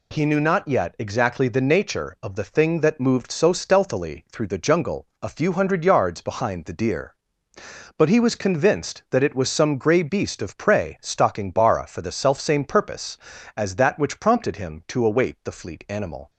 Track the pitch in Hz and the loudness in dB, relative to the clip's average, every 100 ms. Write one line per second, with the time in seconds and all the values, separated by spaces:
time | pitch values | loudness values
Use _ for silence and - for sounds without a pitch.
0 | _ 151 151 151 156 190 156 117 87 - | _ -2 0 2 2 0 2 0 -2 -6
1 | 107 107 123 - 131 131 131 170 208 90 | -4 0 0 2 0 2 2 2 2 -6
2 | 71 - 110 98 95 - 160 165 151 151 | -8 -10 -10 -8 -2 0 2 2 0 2
3 | 131 127 - - 165 175 - 190 196 101 | 0 0 -2 0 2 2 2 2 2 -4
4 | 85 71 _ - 104 95 - 170 117 71 | -6 -10 _ -8 -6 -4 2 2 0 -6
5 | - _ 107 - 170 175 190 190 170 165 | -10 _ -10 -2 -2 0 0 2 4 4
6 | 92 82 - - 120 90 82 82 113 80 | 2 -4 -10 -6 -6 -6 -8 -4 -2 -2
7 | 64 _ _ _ _ - - - - - | -8 _ _ _ _ -20 -20 -20 -20 2
8 | 156 233 233 - 196 165 175 98 - - | 4 6 2 0 -2 2 2 0 -6 -14
9 | _ 131 139 131 127 - 151 139 151 175 | _ 2 2 0 -2 2 2 2 2 2
10 | 151 202 156 - 101 - - 185 78 - | 2 -2 -4 -6 -10 -2 2 2 0 -10
11 | - - 117 - 98 98 110 78 65 - | -12 0 0 0 -2 2 4 2 -2 -10
12 | 87 - 135 135 - 147 135 214 - - | -8 0 0 0 0 -2 2 0 -2 -12
13 | - - - - - - 104 95 135 147 | -12 -14 -20 -20 -12 -6 -6 2 2 2
14 | 143 - 214 233 - 90 90 78 - - | -4 0 2 2 0 -6 -10 -12 -6 0
15 | 113 107 76 - - - 95 78 - 104 | 2 2 0 -4 -14 -12 -14 -14 -8 -8
16 | 95 67 71 | -6 -10 -16